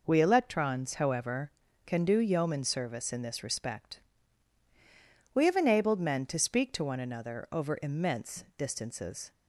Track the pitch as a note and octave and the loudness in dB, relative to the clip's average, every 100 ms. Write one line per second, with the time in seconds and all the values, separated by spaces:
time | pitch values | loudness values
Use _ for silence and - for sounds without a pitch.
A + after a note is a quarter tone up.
0 | - D#3+ E3 B3 - - C#3+ C3 C3 - | 4 4 6 4 2 -4 -2 -2 -6 0
1 | C#3+ B2 A#2+ B2+ D3 _ _ _ - F3 | 0 0 -2 -6 -6 _ _ _ -2 0
2 | E3+ G#3+ A3+ F3 E3+ C#3+ B2+ C3+ B2 A#2 | 4 4 4 2 2 -2 -2 -4 -4 -6
3 | - A#2+ A#2+ - A2 - B2+ G#2+ _ - | -6 -6 -6 -8 -6 -4 -4 -8 _ -20
4 | _ _ _ _ _ _ _ _ - - | _ _ _ _ _ _ _ _ -20 -20
5 | - _ _ C4 E4 F#4 D4+ G#3+ G#3+ G#3 | -20 _ _ 4 4 6 6 4 4 2
6 | E3+ C3+ C3 D#3+ - A#3+ C4 - C#3+ B2+ | 2 0 -2 -2 0 0 -2 -4 -4 -4
7 | B2 A#2+ A#2 A#2 - E3 D3 D3+ D3 D3 | -6 -8 -8 -8 -6 -4 -2 -4 -4 -2
8 | F3+ A#2+ - - - - C#3 - A2+ - | 0 -2 -6 -14 -16 -8 -6 -4 -8 -6
9 | F2 - - _ | -8 -8 -14 _